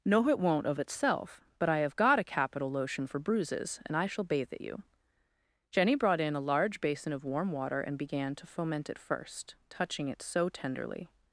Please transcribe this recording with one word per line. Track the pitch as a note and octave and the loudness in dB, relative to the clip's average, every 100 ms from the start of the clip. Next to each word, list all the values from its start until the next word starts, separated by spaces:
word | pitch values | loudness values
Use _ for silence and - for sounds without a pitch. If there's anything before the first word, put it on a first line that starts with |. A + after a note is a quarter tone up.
"No, | G3 G#3 B3 | 6 4 4
it | C#4+ | 4
won't, | F3+ D3+ | 4 4
of | - C#3 | 2 -2
itself; | - - C#4 F#3 - - _ _ | -4 0 0 0 -4 -16 _ _
but | D#3+ | 2
I | D#3 | 2
have | D3 | 0
got | - A3+ C#4 | 4 4 4
a | |
capital | F3+ - C3+ C#3+ C3+ | 2 0 0 0 -2
lotion | C#3 C3 - C3+ | 0 -2 -2 -4
for | C#3+ | -2
bruises, | D3+ A3 D3+ - - - | 0 0 0 -4 -4 -8
and | - | -4
I | D#3 G3 | -2 0
shall | - | -4
bathe | F3+ D3 B2 | -2 -2 -2
it | - | -8
you." | - - - _ _ _ _ _ _ _ _ | -10 -10 -14 _ _ _ _ _ _ _ _
Jenny | - F#3+ | 4 4
brought | C#4 G3+ E3 | 4 4 4
in | D#3 | 2
a | D3 | 0
large | C#3 C#3+ G#3 - | 2 2 2 0
basin | D3+ C#3+ D#3 | -2 0 -2
of | C#3 | -4
warm | C#3+ C#3 F#3+ | -2 -2 -2
water | C#3+ C3 C#3 | -2 -2 -2
and | - C#3+ | -4 -4
began | D3 C#3+ C3+ C#3+ | -4 -2 -2 -6
to | - | -8
foment | - E3 D3+ D3+ | -4 -2 -2 -4
it | - | -10
first, | - D3 - - - - _ | -4 -4 -4 -14 -16 -20 _
touching | - F3+ - C#3 | -4 -4 -2 -6
it | - | -6
so | - F3 F3+ | -2 0 0
tenderly. | - C3+ B2+ A#2 - F3 _ _ | -2 -6 -4 -6 -8 -12 _ _